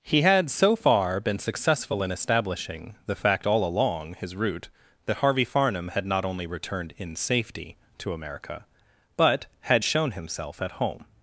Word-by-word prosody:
He 150 -2 +3
had 190 -3 +6
so 195 - +5
far 95 - +3
been 105 -1 -2
successful 100 - 0
in 95 -1 -2
establishing 95 -1 -2
the 100 - -3
fact 100 0 +1
all 105 +1 +3
along 85 -2 -1
his 90 0 -9
route 95 -5 -3 0.4
that - - -1
Harvey 135 -2 +3
Farnham 110 -10 0
had 95 +2 -3
not 95 -1 0
only 90 -2 -4
returned 90 0 -7
in 85 -5 -10
safety 120 +2 -2 0.2
to - - -5
America, 75 -3 -10 0.5
but - - +4 0.2
had - - +4
shown 155 -5 +2
himself 85 -3 -8
at - - -5
home. - - -4
95 Hz, 165 wpm, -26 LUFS, 90-120 Hz, 0.5 s, had